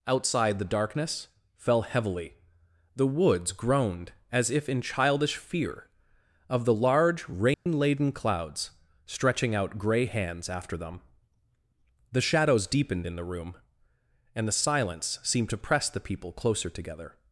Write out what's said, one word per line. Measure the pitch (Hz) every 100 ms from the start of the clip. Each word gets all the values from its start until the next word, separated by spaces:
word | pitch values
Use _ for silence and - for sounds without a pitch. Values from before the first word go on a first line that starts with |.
| -
Outside | 131 - 123 113 98
the |
darkness | 95 104 107 147 156 - - _ _
fell | _ - 117
heavily, | 110 127 104 90 85 - _ _ _ _ _
the | -
woods | 135 143 185 95 87
groaned | 98 113 139 117 87 85 - _
as | 123 117
if | 147 143
in | 131
childish | - - 139 143 147 -
fear | - 175 - - - _ _ _ _ _ _
of | 127
the | 120
large, | 110 127 139 170 170 -
rain | 85 117 143 180 156
laden | 143 143 143
clouds | 135 113 90 80 - - _ _ _ -
stretching | - 135 123 120
out | 107 98 110
gray | 104 113 123
hands | 113 87 85 85
after | 90 - 85
them. | 82 87 - _ _ _ _ _ _ _ _ _ _
The | 127
shadows | - 160 156 120 95
deepened | 139 139 90 85
in | 85
the |
room, | 87 90 85 90 _ _ _ _ _ _ _ 110
and | 110
the |
silence | - - 147 104 82 - -
seemed | - 123 110
to | 104
press | - 147 -
the | -
people | - 92 90
closer | - 120 107 87
together. | - 85 80 78 _ _